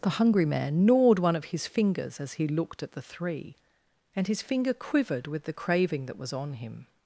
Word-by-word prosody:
The 190 - -1
hungry 220 -7 +5
man 150 +3 0
gnawed 245 -2 +7
one 175 -2 +3
of 160 +2 -7
his 170 - -3
fingers 205 -8 -1
as 140 -3 -8
he 155 - -2
looked 160 +2 -4
at - - -10
the 145 - -10
three, 170 +3 -8 0.6
and 190 -1 -1
his 215 +1 -2
finger 255 +2 -1
quivered 230 - -2
with 155 0 -6
the 160 - -7
craving 175 -6 0
that - - -11
was 130 0 -8
on 140 +2 -6
him. 115 -3 -13
170 Hz, 215 wpm, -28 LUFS, 145-215 Hz, 0.6 s, gnawed